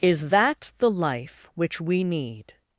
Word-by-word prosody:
Is 165 -5 +3
that 215 - +3
the 240 -1 +4
life 150 - -4
which 170 0 -2
we 180 +2 0
need? 125 -11 -6
170 Hz, 150 wpm, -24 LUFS, 150-185 Hz, -, the